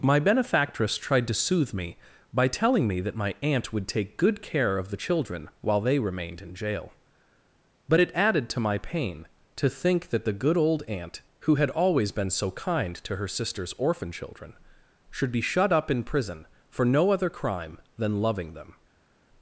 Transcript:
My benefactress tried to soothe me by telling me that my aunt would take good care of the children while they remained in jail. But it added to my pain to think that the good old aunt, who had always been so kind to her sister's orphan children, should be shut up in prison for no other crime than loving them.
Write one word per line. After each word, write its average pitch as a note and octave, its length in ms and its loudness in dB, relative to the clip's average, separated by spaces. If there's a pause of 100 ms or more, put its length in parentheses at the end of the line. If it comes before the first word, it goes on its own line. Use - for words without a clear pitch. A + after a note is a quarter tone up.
My C#3 160 6
benefactress D#3 760 2
tried B2+ 300 0
to A2+ 80 -2
soothe E3 400 2
me F2+ 240 -6 (340)
by B2+ 140 4
telling A3 400 2
me F2+ 140 0
that F#2 140 -2
my G2+ 280 -2
aunt C#3+ 280 0
would G#2 160 -2
take G#2 300 -4
good G#3 240 2
care G#2+ 380 0
of F#2+ 100 -6
the G2+ 80 -4
children F#2 500 -2 (140)
while G#2 180 2
they B2+ 200 2
remained F2+ 420 -4
in F#2 140 -12
jail. G#2 360 -6 (960)
But E3 140 6
it F3+ 140 4
added F3+ 360 2
to - 120 -2
my G#2 160 2
pain F#2+ 500 -4 (300)
to C#3 120 2
think F3 400 0
that A2+ 140 0
the G#2 160 -2
good C#3 160 2
old D#3+ 320 2
aunt, F2 340 -8 (180)
who D#3 160 2
had C#3 140 2
always D3+ 440 2
been G2 160 0
so F#2+ 220 -2
kind A2+ 440 -4
to - 220 -8
her G2 100 -4
sister's - 460 -6
orphan B2 400 -2
children, - 400 -12 (560)
should B2+ 240 -2
be A#2 80 0
shut F#3 320 2
up D#3 180 0
in B2 140 0
prison F#2+ 420 -4 (220)
for - 160 0
no D3+ 260 6
other F#3+ 180 2
crime F2+ 480 -6 (200)
than G#2+ 240 0
loving G2 320 0
them. D2+ 260 -16 (640)